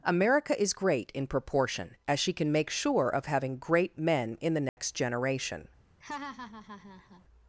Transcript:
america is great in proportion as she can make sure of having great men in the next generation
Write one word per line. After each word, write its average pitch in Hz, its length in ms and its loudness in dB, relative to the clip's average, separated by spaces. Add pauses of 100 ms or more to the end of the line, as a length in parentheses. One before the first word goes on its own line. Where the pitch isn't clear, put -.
america 233 560 4
is 202 140 2
great 160 420 0
in 135 140 -4
proportion 127 720 -2 (100)
as 143 140 0
she 185 120 0
can 151 200 0
make 151 180 2
sure 214 380 2
of - 160 0
having 135 320 -2
great 170 420 0
men 139 400 0
in 165 140 0
the 151 80 2
next - 320 -4
generation 123 760 -2 (1800)